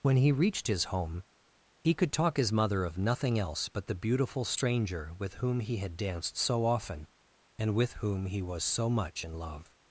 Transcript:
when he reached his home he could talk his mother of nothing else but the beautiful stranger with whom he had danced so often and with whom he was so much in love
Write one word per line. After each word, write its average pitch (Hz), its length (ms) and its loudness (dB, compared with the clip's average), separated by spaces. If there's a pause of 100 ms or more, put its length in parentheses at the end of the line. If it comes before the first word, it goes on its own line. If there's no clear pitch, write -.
when 135 160 6
he 135 140 6
reached 156 360 2
his 101 180 2
home 87 380 -4 (600)
he 165 120 4
could 156 180 0
talk 160 240 2
his 110 160 2
mother 104 300 2
of 85 140 -2
nothing 117 420 2
else 80 280 -2
but - 200 -6
the 98 80 -2
beautiful 123 500 0
stranger 90 720 0
with 95 180 -6
whom 123 240 0
he 113 180 -2
had 92 200 -6
danced 90 400 -4
so 117 280 0
often 95 420 -2 (500)
and 110 180 0
with 120 180 2
whom 98 340 -2
he 95 140 -4
was 87 220 -4
so 117 260 -2
much 101 360 -2
in 80 140 -8
love 78 420 -10 (140)